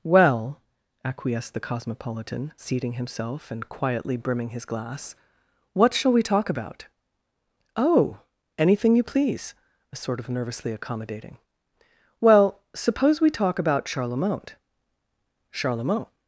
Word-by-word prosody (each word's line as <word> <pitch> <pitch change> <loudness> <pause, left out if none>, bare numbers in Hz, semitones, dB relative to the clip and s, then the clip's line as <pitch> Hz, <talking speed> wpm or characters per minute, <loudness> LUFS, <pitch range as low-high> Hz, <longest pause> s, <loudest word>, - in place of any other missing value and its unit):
"Well," 145 -8 +5 0.4
acquiesced 125 -2 -5
the - - -4
cosmopolitan, 115 +3 -7
seating 125 -2 -4
himself, 125 +2 -7
and 115 0 -9
quietly 130 -1 -3
brimming 120 -1 -4
his 120 0 -9
glass, 115 +5 -8 0.6
"what 235 +5 +6
shall 260 -2 +3
we 235 -1 +5
talk 210 -1 +1
about?" - - -6 0.9
"Oh, 295 +9 +3 0.4
anything 205 +8 +5
you 240 - +5
please," 275 +4 -2 0.4
a - - -11
sort 125 -1 -5
of 125 - -14
nervously 120 -2 -5
accommodating. 110 -1 -9 0.8
"Well, 200 -3 +7
suppose 280 +7 +2
we 315 -1 +6
talk 190 -9 -1
about 155 -5 +1
Charlemont?" 130 +10 -3 1.0
"Charlemont? 130 - -2
130 Hz, 120 wpm, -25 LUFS, -, 1.0 s, Well